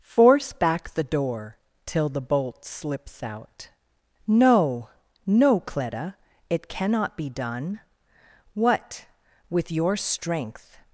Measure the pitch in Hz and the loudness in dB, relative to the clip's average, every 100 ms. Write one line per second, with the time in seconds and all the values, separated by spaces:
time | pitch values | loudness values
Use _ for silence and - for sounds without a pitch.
0 | _ - 233 285 - - 170 165 - - | _ 6 8 6 2 -2 0 0 -4 -6
1 | 147 147 135 113 107 - _ _ - 165 | -2 -2 -2 -6 -10 -18 _ _ -6 -2
2 | 151 139 127 143 131 - - - 151 139 | -2 -4 0 -2 -2 -10 -18 -10 -8 -8
3 | - - 117 107 - - - _ _ _ | -10 -12 -10 -10 -14 -20 -20 _ _ _
4 | _ _ - 220 254 233 151 120 117 _ | _ _ 0 4 6 6 2 -2 -10 _
5 | _ _ - 214 285 202 - 147 120 110 | _ _ 0 4 4 2 -2 -6 -6 -6
6 | 165 - _ _ _ 165 - - 190 226 | -8 -12 _ _ _ -6 -4 -6 -2 0
7 | 208 - 147 127 120 120 156 214 _ _ | -2 -6 -8 -6 -6 -6 -8 -10 _ _
8 | _ _ _ _ _ 208 233 220 - - | _ _ _ _ _ -2 0 0 -4 -20
9 | - _ _ _ _ 175 - 160 165 202 | -20 _ _ _ _ -4 -2 -2 -2 -2
10 | - - 165 165 113 - _ - _ | -4 -6 -4 -4 -6 -12 _ -20 _